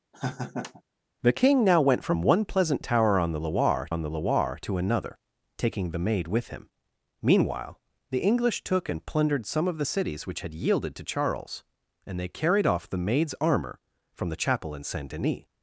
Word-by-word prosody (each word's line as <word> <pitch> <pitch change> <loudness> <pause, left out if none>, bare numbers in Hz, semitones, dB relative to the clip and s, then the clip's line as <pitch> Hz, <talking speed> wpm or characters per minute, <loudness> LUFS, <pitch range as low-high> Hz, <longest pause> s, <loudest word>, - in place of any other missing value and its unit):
The 120 0 +6
king 265 -1 +5
now 175 -6 +6
went 135 -2 +3
from 85 - 0
one 190 - +4
pleasant 180 -8 +1
tower 110 -5 +3
on 85 -1 +1
the 75 -1 -3
Loire 80 -1 +1
on 85 0 -3
the 75 -1 -4
Loire 80 -1 0
to 95 - -3
another, 95 +4 -2 0.4
taking 100 -7 -2
the 85 - -4
Maid 90 -2 -1
with 115 +5 0
him. - - -12 0.5
Meanwhile, - - +2 0.3
the 130 - 0
English 240 +3 +2
took 185 -1 -1
and 80 -1 -4
plundered 150 -6 +1
some 155 - 0
of 175 -3 -1
the 150 - -1
cities 140 - -2
which - - -5
had - - -8
yielded 80 - 0
to - - -10
Charles, - - -3 0.4
and 90 -2 -7
they 90 0 -4
carried 180 - +2
off 90 0 +1
the 95 - -3
Maid's 130 - 0
armor - - +1 0.3
from - - -5
the - - -5
chapel 75 -2 -1
in 70 - -10
Saint 70 -1 -5
Denis. - - -3
115 Hz, 190 wpm, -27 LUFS, -, 0.5 s, The